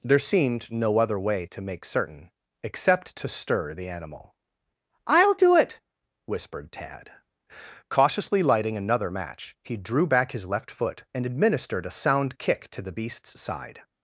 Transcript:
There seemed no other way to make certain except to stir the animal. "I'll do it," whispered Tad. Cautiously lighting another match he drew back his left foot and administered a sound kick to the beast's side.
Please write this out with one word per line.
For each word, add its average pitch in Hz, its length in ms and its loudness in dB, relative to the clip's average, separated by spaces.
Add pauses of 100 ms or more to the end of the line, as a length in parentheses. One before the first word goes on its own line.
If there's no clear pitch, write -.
There 135 140 6
seemed 135 540 0
no 113 260 2
other 110 220 2
way 98 260 -2
to - 160 -12
make 95 240 -8
certain 80 460 -4 (320)
except 185 540 0
to - 100 -8
stir 85 480 -4
the 90 120 -8
animal. 82 480 -12 (720)
"I'll 370 300 6
do 359 200 6
it," - 240 2 (460)
whispered 80 460 -6
Tad. - 400 -14 (760)
Cautiously 156 540 4
lighting 110 360 2
another 101 340 0
match - 520 -8
he 117 140 -6
drew 117 300 0
back 131 240 2
his 98 160 -6
left 101 240 -4
foot - 320 -4 (100)
and 127 140 -4
administered 127 580 0
a 90 80 -6
sound 139 460 0
kick - 320 -2
to - 100 -10
the 92 160 -8
beast's - 460 -8
side. 117 400 -8 (220)